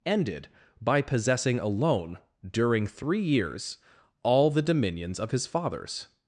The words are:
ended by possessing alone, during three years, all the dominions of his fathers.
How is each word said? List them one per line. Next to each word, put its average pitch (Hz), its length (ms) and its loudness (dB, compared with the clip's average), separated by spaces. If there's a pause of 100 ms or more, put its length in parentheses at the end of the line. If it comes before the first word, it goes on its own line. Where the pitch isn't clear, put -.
ended 160 420 -2 (320)
by 127 220 2
possessing 123 600 0
alone, 101 580 0 (320)
during 113 380 2
three 175 360 -4
years, 107 560 -2 (440)
all 135 280 6
the 151 100 2
dominions 92 580 0
of 110 120 -4
his 127 140 -2
fathers. - 640 -6 (180)